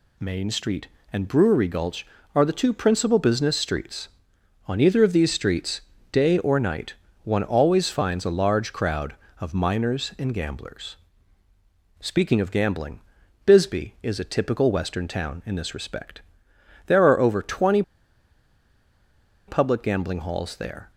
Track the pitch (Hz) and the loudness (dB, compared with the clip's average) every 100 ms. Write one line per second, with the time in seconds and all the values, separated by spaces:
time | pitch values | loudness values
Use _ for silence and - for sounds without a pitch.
0 | _ _ 95 92 101 - - 90 - _ | _ _ -6 -4 -4 -4 -4 -6 -8 _
1 | _ 104 98 135 220 175 92 85 87 - | _ -6 0 2 4 4 0 -2 -6 -8
2 | - - _ 143 147 - 254 226 214 220 | -16 -20 _ 2 2 2 -2 2 2 2
3 | 220 226 123 120 143 - - 80 - - | 2 4 4 2 0 -2 -4 -4 -6 -14
4 | - _ _ _ _ _ - 95 160 226 | -16 _ _ _ _ _ -6 2 4 6
5 | 214 175 160 - 104 85 - - _ _ | 4 4 2 0 0 0 -4 -12 _ _
6 | _ 135 147 175 - 139 107 78 - - | _ 2 2 2 2 0 0 -4 -10 -16
7 | _ _ 110 104 - 117 151 185 185 - | _ _ -2 -2 2 2 4 2 0 -2
8 | 98 90 92 85 98 107 110 - 87 76 | -2 -2 -4 0 0 0 -2 -4 -4 -2
9 | 71 - _ _ 82 90 87 107 117 135 | -6 -12 _ _ -6 -2 0 0 -2 -4
10 | - - 131 110 76 67 50 - - - | -8 -8 -6 -6 -8 -10 -14 -16 -20 -20
11 | _ _ _ _ _ _ _ _ _ _ | _ _ _ _ _ _ _ _ _ _
12 | - - 180 110 95 104 107 82 73 - | -2 -2 2 0 0 -2 -2 -2 -8 -12
13 | _ _ _ _ - 196 - 87 80 _ | _ _ _ _ 6 6 6 -6 -8 _
14 | 117 98 90 - 104 113 135 95 85 90 | -8 -6 -4 -4 -2 0 2 0 -4 -6
15 | 87 95 78 80 110 92 78 76 - - | -6 -6 -6 -8 -8 -8 -8 -10 -10 -12
16 | - - - _ _ _ _ - - 185 | -12 -20 -20 _ _ _ _ -20 0 4
17 | 170 - 120 104 - - 185 202 190 _ | 6 6 2 0 -6 -2 2 2 -2 _
18 | _ _ _ _ _ _ _ _ _ _ | _ _ _ _ _ _ _ _ _ _
19 | _ _ _ _ _ - 131 117 110 98 | _ _ _ _ _ -2 0 0 0 -2
20 | 90 90 87 87 90 - 53 - - | -2 -6 -6 -6 -6 -8 -10 -12 -18